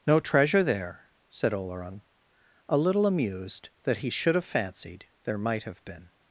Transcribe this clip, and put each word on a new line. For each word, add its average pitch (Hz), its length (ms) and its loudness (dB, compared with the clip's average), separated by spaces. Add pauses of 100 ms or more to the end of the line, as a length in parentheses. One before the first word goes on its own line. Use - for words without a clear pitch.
"No 156 120 6
treasure 151 440 4
there," 98 440 -2 (220)
said 113 240 0
Oleron, 92 480 -8 (680)
a - 80 4
little 190 280 2
amused 101 640 -2 (140)
that 123 140 0
he 131 120 -4
should 165 260 2
have 180 100 0
fancied 92 640 -4 (160)
there 107 140 -4
might 107 260 -2
have 92 200 -12
been. 87 280 -16 (180)